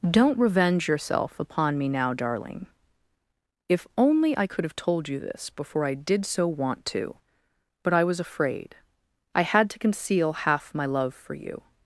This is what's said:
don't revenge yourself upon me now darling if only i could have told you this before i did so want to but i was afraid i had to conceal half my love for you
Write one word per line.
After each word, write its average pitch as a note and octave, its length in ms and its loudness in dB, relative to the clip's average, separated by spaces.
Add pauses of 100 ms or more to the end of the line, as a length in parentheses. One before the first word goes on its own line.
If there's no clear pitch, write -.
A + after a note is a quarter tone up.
don't A#3+ 300 4
revenge F3+ 480 2
yourself - 520 -2
upon D3+ 380 -2
me C#3 100 -2
now C3 260 0
darling A#2+ 520 -6 (1040)
if F3+ 160 0 (120)
only D#4 380 4
i G3+ 120 0
could - 180 -4
have D#3+ 100 -8
told E3 320 -2
you C#3 120 -4
this - 320 -10
before D3 340 -4
i C#3 80 0
did F#3+ 320 -2
so F3 220 0
want C#3 400 -2
to - 300 -6 (680)
but F3 100 2
i E3+ 100 4
was F3 160 -2
afraid - 560 -4 (600)
i F3 80 4
had G#3+ 260 4
to - 100 -14
conceal F#3 540 0
half - 400 -2
my D3 120 -2
love C3+ 280 0
for - 220 -14
you - 260 -12 (240)